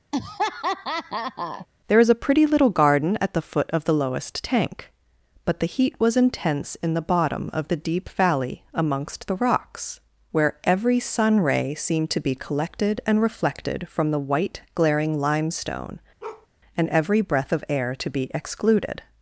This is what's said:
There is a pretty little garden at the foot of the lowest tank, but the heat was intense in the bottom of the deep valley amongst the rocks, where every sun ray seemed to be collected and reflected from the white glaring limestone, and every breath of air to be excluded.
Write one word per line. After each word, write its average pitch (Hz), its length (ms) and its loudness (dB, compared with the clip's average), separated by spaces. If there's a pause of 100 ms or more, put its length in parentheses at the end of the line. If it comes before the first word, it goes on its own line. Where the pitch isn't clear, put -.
(1900)
There 214 120 6
is 226 100 8
a 233 60 8
pretty 285 300 4
little 294 240 4
garden 151 500 4
at 190 140 -4
the 165 80 0
foot - 300 -2
of 160 140 0
the 165 80 2
lowest 139 500 -2
tank, - 480 -2 (540)
but 165 140 0
the 165 80 0
heat 254 320 0
was 226 160 2
intense 247 680 0
in 165 120 0
the 165 80 0
bottom 160 500 0
of 156 180 -6
the 170 100 0
deep 165 320 -4
valley 147 540 0 (100)
amongst 143 540 -4
the 190 80 -2
rocks, - 640 -4 (340)
where 151 320 2
every 233 340 2
sun 220 400 2
ray 135 360 0
seemed 160 360 -2
to 156 100 -2
be 131 140 -2
collected 175 720 -4
and 214 160 2
reflected - 640 -2
from 151 240 -2
the 151 80 0
white 143 420 -2 (140)
glaring 156 460 0
limestone, 151 800 -4 (760)
and 165 140 0
every 180 320 2
breath 143 320 -2
of 147 160 -2
air 127 260 -2
to - 140 -6
be 131 240 -4
excluded. - 680 -2 (180)